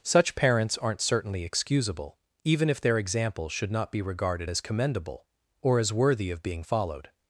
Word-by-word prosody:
Such 175 0 +5
parents 115 -6 +3
aren't 110 -5 -3
certainly 100 -6 0
excusable, 100 - -1 0.3
even 160 0 +3
if 145 - 0
their 115 -2 +4
example 100 -5 -2
should 100 +6 -3
not 110 0 -2
be 105 - -3
regarded 90 -2 -3
as 85 -1 0
commendable, 115 - -3 0.4
or 125 -2 +4
as 110 -1 +1
worthy 115 -4 +2
of 85 -2 -7
being 85 -2 -6
followed. - - -3
110 Hz, 175 wpm, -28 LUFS, 90-125 Hz, 0.4 s, Such